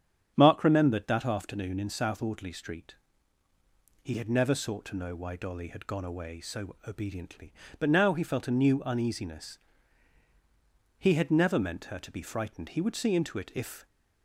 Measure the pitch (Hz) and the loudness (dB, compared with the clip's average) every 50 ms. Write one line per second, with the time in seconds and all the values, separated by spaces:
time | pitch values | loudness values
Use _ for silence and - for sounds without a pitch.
0 | _ _ _ _ _ _ _ - 139 151 - - - 160 156 156 156 139 110 104 | _ _ _ _ _ _ _ 8 8 8 8 8 4 6 6 8 6 6 4 2
1 | - - 117 113 - 127 107 101 - - - 101 95 92 92 95 104 101 - - | 0 -2 -2 -2 0 -2 -4 -4 -6 -8 -8 -6 -6 -4 -4 -4 -4 -6 -4 -2
2 | 123 110 107 - 120 110 107 - 101 90 82 - - - 85 82 - - - _ | -2 -4 -2 -4 -4 -6 -6 -6 -10 -12 -12 -12 -10 -10 -12 -12 -12 -20 -20 _
3 | _ _ _ _ _ _ _ _ _ _ _ _ _ _ _ _ _ _ _ _ | _ _ _ _ _ _ _ _ _ _ _ _ _ _ _ _ _ _ _ _
4 | _ - 120 110 117 107 117 123 127 123 139 - - - 104 101 - - - 95 | _ -6 -6 -6 -2 0 2 2 4 2 0 -2 -2 -6 -6 -8 -8 -8 -8 -6
5 | 90 87 90 85 90 90 90 87 - 92 90 87 87 85 - - - - 104 98 | -6 -6 -8 -8 -8 -8 -8 -8 -8 -8 -8 -8 -10 -10 -12 -12 -10 -8 -6 -6
6 | 92 87 87 92 85 82 85 85 - - - 110 101 90 - _ - - 101 - | -6 -6 -8 -8 -10 -10 -12 -12 -14 -10 -10 -8 -10 -10 -12 _ -14 -14 -8 -6
7 | 107 101 92 90 - - - - 85 - _ - - - - _ 160 147 151 180 | -8 -6 -6 -8 -12 -12 -16 -20 -20 -20 _ -20 -20 -20 -6 _ 2 4 6 6
8 | 202 202 165 156 160 - 147 127 - - 123 127 135 139 135 139 - 131 123 120 | 6 4 2 0 -2 -2 -2 -2 0 0 2 4 6 6 4 4 0 -2 -2 0
9 | 117 120 110 - 101 82 80 78 - - - _ _ _ _ _ _ _ _ _ | 0 -2 -2 -4 -8 -8 -10 -12 -14 -18 -20 _ _ _ _ _ _ _ _ _
10 | _ _ _ _ _ _ _ _ _ _ _ _ _ _ _ _ _ _ _ _ | _ _ _ _ _ _ _ _ _ _ _ _ _ _ _ _ _ _ _ _
11 | - 190 170 151 165 - 156 156 175 185 185 147 98 87 82 - - - - 90 | 2 4 4 4 4 4 4 4 4 4 2 0 0 -2 -4 -8 -10 -12 -12 -12
12 | - - - 90 85 - - 113 110 104 _ - 82 - - 151 180 226 - - | -12 -10 -12 -12 -12 -6 -6 -6 -6 -6 _ -12 -12 -6 -4 -2 -2 -2 -4 -2
13 | - 226 190 175 156 - - 110 113 - - 131 123 - - - - _ _ _ | 0 2 2 2 2 0 -4 -8 -8 -6 -8 -8 -8 -8 -12 -16 -20 _ _ _
14 | _ _ _ _ | _ _ _ _